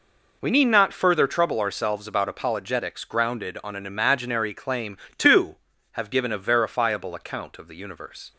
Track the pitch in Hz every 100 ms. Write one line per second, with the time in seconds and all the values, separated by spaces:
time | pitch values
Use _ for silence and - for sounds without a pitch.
0 | _ _ _ _ 143 254 254 214 196 -
1 | 180 160 139 - 170 117 101 - 110 104
2 | 104 101 98 - 131 107 98 123 92 -
3 | - 113 117 120 95 90 104 101 98 101
4 | 120 135 123 120 107 98 - 127 110 98
5 | - - 294 233 90 - _ _ _ -
6 | 107 131 123 104 101 120 110 - 117 104
7 | 92 87 - 123 82 - 85 82 98 82
8 | 78 - -